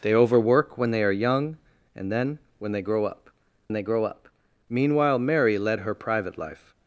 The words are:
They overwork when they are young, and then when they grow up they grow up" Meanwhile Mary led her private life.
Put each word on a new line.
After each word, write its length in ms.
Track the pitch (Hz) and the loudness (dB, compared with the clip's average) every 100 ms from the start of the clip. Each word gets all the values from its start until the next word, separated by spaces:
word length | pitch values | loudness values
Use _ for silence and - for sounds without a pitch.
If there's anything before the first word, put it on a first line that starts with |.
They 120 | 104 | 2
overwork 640 | 110 120 120 110 131 - - | 4 6 4 4 2 2 -4
when 140 | 120 | -2
they 120 | 113 | 0
are 80 | 101 | 0
young, 460 | 98 117 135 151 156 _ _ _ | 0 0 0 -4 -10 _ _ _
and 160 | - 95 | -10 -4
then 280 | 113 131 151 _ _ | -2 -2 -6 _ _
when 120 | 104 | -6
they 100 | 104 | -6
grow 240 | 95 107 | -2 -2
up 240 | 104 - - _ _ _ _ | -2 -6 -20 _ _ _ _
they 100 | 107 | -6
grow 240 | 98 113 | -2 -2
up" 220 | 107 - - _ _ _ _ | -2 -6 -20 _ _ _ _
Meanwhile 500 | 120 143 147 147 127 | -2 2 2 2 2
Mary 380 | 131 160 117 104 | 0 2 2 2
led 220 | 104 110 | 0 -2
her 140 | 98 | -4
private 440 | 101 - 110 92 - | -8 -4 -4 -4 -10
life. 360 | 78 78 _ _ | -12 -12 _ _